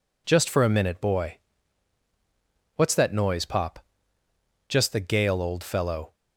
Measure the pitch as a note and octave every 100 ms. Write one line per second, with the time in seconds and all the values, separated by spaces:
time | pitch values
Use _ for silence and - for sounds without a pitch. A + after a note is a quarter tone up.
0 | _ _ - E3 - C#3+ A#2+ G#2+ F#2+ F2
1 | G#2 F#2+ D#2+ - _ _ _ _ _ _
2 | _ _ _ _ _ _ _ - D#3 -
3 | C3 G#2 G2 F2 - G2+ E2 - _ _
4 | _ _ _ _ _ _ _ C3+ - A2
5 | F#2 G#2+ G#2 F#2 F2 F2 - G2 F2 D#2+
6 | D2+ _ _